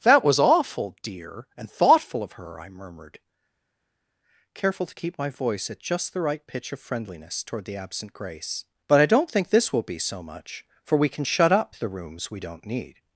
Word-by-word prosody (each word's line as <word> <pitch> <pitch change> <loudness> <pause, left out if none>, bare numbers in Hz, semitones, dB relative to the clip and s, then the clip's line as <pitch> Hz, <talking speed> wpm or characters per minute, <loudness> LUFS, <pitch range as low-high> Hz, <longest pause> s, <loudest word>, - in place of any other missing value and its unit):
"That 265 +3 +9
was 140 -2 +4
awful - - +3
dear 85 -3 -11
and - - -12
thoughtful - - +4
of - - -10
her," - - -15
I 85 +4 -14
murmured, 90 -5 -17 1.3
careful 195 -1 -1
to 170 - -16
keep 170 +1 -7
my 140 0 -4
voice 120 -7 -3
at - - -10
just 175 0 -3
the 185 - -4
right 150 -2 -3
pitch 125 -1 -8
of 140 - -8
friendliness 95 -12 -7
toward 110 -4 -8
the 100 0 -8
absent 95 +2 -8
Grace, - - -8 0.2
"but 145 0 +7
I 150 - +8
don't 285 - +4
think 200 -5 0
this 225 +1 +4
will 115 - +1
be 90 -5 -9
so 90 +2 -3
much, 80 -1 -13 0.2
for 150 - +2
we 150 0 +4
can 145 +1 -6
shut 165 +5 +4
up 210 +3 +2
the 115 - -6
rooms 85 -3 -9
we 105 -3 -10
don't 85 -3 -12
need." 120 +3 -8
125 Hz, 205 wpm, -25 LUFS, -, 1.3 s, That